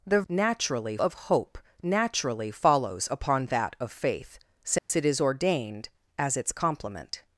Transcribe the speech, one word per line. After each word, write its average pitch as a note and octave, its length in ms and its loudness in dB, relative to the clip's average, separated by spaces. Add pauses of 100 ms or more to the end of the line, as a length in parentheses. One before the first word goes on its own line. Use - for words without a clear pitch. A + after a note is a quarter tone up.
The G3+ 220 4
naturally D#3 720 -2
of - 280 -2
hope - 280 2 (240)
naturally D#3 680 -2
follows B2 600 4
upon C3+ 360 0
that A#2 340 0
of A#2+ 100 -4
faith, - 480 -4 (240)
since - 320 -2
it D3+ 120 2
is D3 160 2
ordained C3+ 640 0 (300)
as C#3+ 180 0
its - 160 -4
complement. G#2 720 -6 (140)